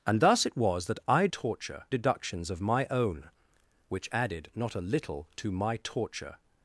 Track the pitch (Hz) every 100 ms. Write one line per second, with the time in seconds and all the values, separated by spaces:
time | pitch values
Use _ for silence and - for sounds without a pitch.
0 | - 107 175 233 - - 110 90 92 107
1 | - 139 196 - 120 - - 71 - 131
2 | 131 - - 90 85 87 101 123 135 127
3 | 113 78 71 _ _ _ _ _ _ 95
4 | - 113 120 82 76 107 120 104 90 147
5 | - 73 - - 107 92 107 113 - 127
6 | 107 - 71 - _ _